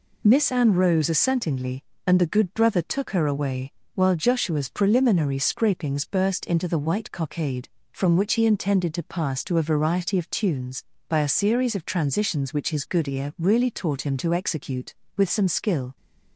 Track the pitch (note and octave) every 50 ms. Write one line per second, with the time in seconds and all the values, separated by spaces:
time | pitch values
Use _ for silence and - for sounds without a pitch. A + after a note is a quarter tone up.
0 | _ _ - _ - G3+ A#3+ D4 - - B3+ B3 B3 A3+ F#3+ F3 F#3 F3+ E3+ D#3+
1 | D3+ D#3 D#3+ - - B3+ C4 B3+ - D#3+ C3+ B2+ B2+ B2+ B2+ C3+ _ - - -
2 | _ - F#3 F3 F3+ D#3+ - G#3 G#3 F3 _ - A3+ A3+ - F#3 - _ - C#4
3 | C4+ - - F#3 D#3 D3 C#3+ C#3 D3 C3+ C3 B2+ C3 C3+ _ - - - _ -
4 | F#3 F#3 F3+ D#3+ - A#3+ B3+ A#3+ - - E3 D3 C3+ - _ - G3+ G3 G#3+ B3+
5 | C4+ B3+ G3+ E3+ D3+ C#3 C#3 C3+ - - - - A3+ G#3+ F#3 _ - C#3 C#3 C#3+
6 | - _ - F#3 F#3+ G3 F#3+ - - - F3 E3 - E3 F3 D3+ C#3+ D#3+ E3+ A3
7 | A3+ - - - E3 - - E3+ D#3+ C#3+ B2+ B2+ B2+ _ _ - _ _ _ -
8 | G3 F3 E3+ F3 G#3 - - A3+ A3+ A3+ G#3+ F#3 - G3 G3+ F#3+ F3 E3+ D#3+ F3
9 | D#3+ _ - F3 D#3+ C#3 C3 - - - F3 E3 D#3 D#3 D#3 D3 D3+ D#3 E3+ F3+
10 | F3 - - F3+ E3 _ - - - F#3+ D3+ C3 B2+ B2+ B2+ - _ - - -
11 | _ _ D#3+ D#3 D3 C#3+ - - G3+ G#3 A3+ B3 C4 A#3+ - F#3 - - - F3+
12 | D3+ C#3+ C3 G3+ G#3+ - - C#3+ C3+ C3 - D3 - - D#3+ D3 - _ - F3
13 | D3 C#3+ C3+ C3+ C#3 D3 - - D#3+ F#3 A3 A#3+ B3 B3 _ - - E3 C#3+ C3+
14 | - D3 C3+ C3+ - E3 E3 F3+ F#3 - - D3 - - C3 B2+ B2 - - -
15 | - - _ - G3 - - - G3 F3+ - - - A3 F3 C#3 B2+ B2+ - _
16 | _ _ _ _ _ _ _